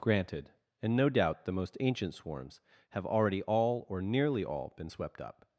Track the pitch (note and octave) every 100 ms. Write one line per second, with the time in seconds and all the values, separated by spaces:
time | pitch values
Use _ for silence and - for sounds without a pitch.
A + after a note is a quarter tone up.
0 | A#2+ G#2 F2+ D2+ - _ _ _ A2 A#2+
1 | C#3+ B2 E2+ D#2+ - F#2 F2+ - F2 E2
2 | F#2 - E2 C#2+ C2 - _ _ _ G#2
3 | F2+ A2 G#2+ F#2+ - A2 A#2 A#2+ - F#2
4 | G2 B2 D3 B2 F2 D2 C2+ - E2 -
5 | D#2 - A#1 - _